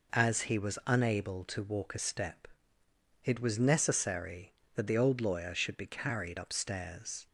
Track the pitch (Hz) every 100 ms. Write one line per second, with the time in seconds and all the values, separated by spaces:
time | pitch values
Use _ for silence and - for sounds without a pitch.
0 | _ 117 117 110 - 110 101 - - 123
1 | 117 104 98 92 90 - 101 104 92 120
2 | - - 90 - - - _ _ _ _
3 | _ _ - 117 120 107 127 156 - -
4 | - 90 87 90 95 _ _ - 104 110
5 | 135 123 110 87 87 87 - - 95 -
6 | - 113 87 87 90 - - 98 87 95
7 | 113 - -